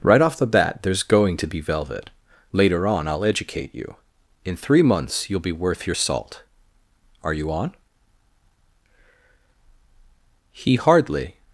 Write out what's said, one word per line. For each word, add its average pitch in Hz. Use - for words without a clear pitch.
Right 107
off 160
the 131
bat 90
there's 95
going 101
to -
be 78
velvet. 76
Later 95
on 87
I'll 78
educate -
you. -
In 90
three 147
months 98
you'll 95
be 87
worth 85
your 87
salt. -
Are 80
you 78
on?" 98
He 123
hardly 90